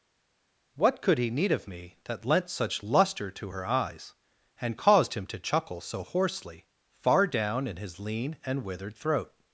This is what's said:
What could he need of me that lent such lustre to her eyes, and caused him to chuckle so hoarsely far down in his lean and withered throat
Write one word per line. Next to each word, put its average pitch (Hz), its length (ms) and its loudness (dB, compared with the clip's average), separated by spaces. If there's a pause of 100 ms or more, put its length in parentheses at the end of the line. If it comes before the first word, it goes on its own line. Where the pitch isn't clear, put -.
(760)
What 220 260 4
could 165 160 4
he 120 120 0
need 165 220 2
of - 160 -2
me 90 360 -12
that 110 200 -8
lent 160 260 2
such - 340 -2
lustre 113 500 2
to - 180 -10
her 92 180 -8
eyes, 117 480 -4 (480)
and 117 160 -4
caused 190 360 6
him 98 140 -6
to 101 120 -8
chuckle - 400 -4
so 95 240 -8
hoarsely 87 640 -4 (240)
far 156 360 4
down 117 400 -2
in 95 120 -6
his 95 200 -8
lean 110 460 -4
and 131 200 -4
withered 95 320 -6
throat 143 380 -2 (200)